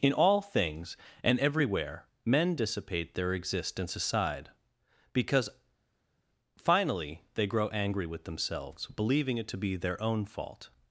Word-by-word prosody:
In 140 Hz, 0 st, +6 dB
all 200 Hz, +6 st, +6 dB
things 85 Hz, -, -1 dB, 0.3 s
and 125 Hz, +1 st, +5 dB
everywhere 145 Hz, -6 st, +1 dB, 0.2 s
men 160 Hz, +9 st, +4 dB
dissipate 100 Hz, -, -2 dB
their 90 Hz, 0 st, 0 dB
existence 90 Hz, 0 st, -3 dB
aside -, -, 0 dB, 0.6 s
because; 125 Hz, -2 st, +3 dB, 1.1 s
finally, 80 Hz, +2 st, +2 dB
they 110 Hz, -, +2 dB
grow 105 Hz, +1 st, +1 dB
angry 100 Hz, -3 st, -1 dB
with 80 Hz, 0 st, -9 dB
themselves, 80 Hz, -, -4 dB
believing 130 Hz, +4 st, +1 dB
it 115 Hz, -1 st, -5 dB
to -, -, -5 dB
be 95 Hz, -1 st, -2 dB
their 90 Hz, +1 st, -3 dB
own 110 Hz, -1 st, +1 dB
fault. 105 Hz, +2 st, -10 dB
105 Hz, 130 wpm, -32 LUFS, 90-130 Hz, 1.1 s, In